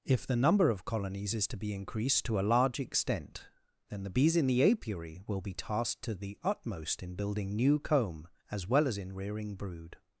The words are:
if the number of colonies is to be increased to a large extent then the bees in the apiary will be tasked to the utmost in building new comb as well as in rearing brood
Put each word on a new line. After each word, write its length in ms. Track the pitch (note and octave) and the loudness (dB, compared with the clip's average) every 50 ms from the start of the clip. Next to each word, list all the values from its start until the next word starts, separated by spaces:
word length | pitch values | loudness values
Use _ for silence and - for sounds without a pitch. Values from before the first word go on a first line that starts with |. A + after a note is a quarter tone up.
| _ | _
if 220 | - C3 - - | 2 2 2 2
the 100 | - B2+ | -2 0
number 360 | A#2 B2 D3+ G3 G3+ F#3 C3 | 4 4 4 6 6 6 4
of 120 | G#2+ F#2+ - | 4 2 -2
colonies 520 | - A#2 G#2+ G2 F#2+ F#2+ G2 G2+ G#2 A#2 | -2 -2 -2 -2 -2 -4 -4 -4 -2 -2
is 120 | A2 - | -2 -2
to 100 | - - | -2 -4
be 180 | F#2 G#2+ G#2 G#2 | -4 -4 -4 -4
increased 500 | G2 G2 - - G#2+ A2 C3+ - - - | -4 -6 -4 -4 -2 0 2 0 0 0
to 140 | - A2 G2 | 0 0 2
a 20 | |
large 380 | G2 G#2 A#2 B2 B2+ C3 A#2+ - | 4 4 4 4 4 2 0 -4
extent 720 | C3 - - - - - A2+ F2+ D2 - - - - - _ _ _ _ _ _ _ _ | -6 -2 -2 -2 0 0 -2 -2 -4 -10 -14 -16 -18 -18 _ _ _ _ _ _ _ _
then 120 | G#2+ G2 | -6 -6
the 80 | G2 G2 | -6 0
bees 260 | F#2 B2+ C#3 E3 D#3+ | 2 4 4 6 6
in 120 | E3+ C#3+ | 4 4
the 160 | C3 B2+ B2 C3+ | 4 4 6 6
apiary 580 | F#3 A#3+ G#3+ - A#2 G2 E2+ E2 E2 D#2 E2+ G2 | 6 4 2 0 -4 -4 -4 -6 -8 -10 -10 -4
will 140 | - G2+ G2 | -2 -2 -2
be 120 | F2+ G2+ F2+ | -2 -4 -6
tasked 480 | - - - G#2+ A2 A#2+ - - _ - | -6 -4 -2 -2 0 0 -2 -4 _ -4
to 120 | A#2+ G#2 | -6 -4
the 240 | F2 G2+ G2 G2+ _ | -4 -6 -8 -8 _
utmost 640 | - F#3+ - - - A#2+ G2 D#2+ D#2+ - - - F#2 | -2 -2 -2 -2 -4 -6 -4 -4 -4 -6 -6 -4 -6
in 100 | F2+ F2+ | -8 -4
building 420 | F#2 G2+ G2+ G#2 G#2 G2 F#2+ G#2 | -2 -2 0 0 -2 -2 -2 0
new 220 | G#2+ B2 C#3 D3 | 2 4 4 4
comb 500 | D3 - - D#3 C3+ A2+ F#2 D#2+ D#2 D#2+ - _ _ _ _ | 2 2 2 2 2 2 0 -4 -8 -12 -16 _ _ _ _
as 180 | G#2+ G2+ F2+ | -6 -6 -2
well 200 | F#2 B2 C#3+ D#3 | 0 2 2 2
as 100 | C3+ G2+ | 2 -2
in 160 | G2+ F#2 F#2 F#2+ | -4 -6 -6 -6
rearing 420 | F#2+ G2 G2+ G#2 G#2+ G#2+ G#2 G2+ | -6 -6 -4 -4 -4 -6 -6 -6
brood 420 | G2 G#2 F#2+ F2 E2 E2 E2+ - - _ _ _ _ | -6 -6 -6 -6 -8 -10 -14 -16 -20 _ _ _ _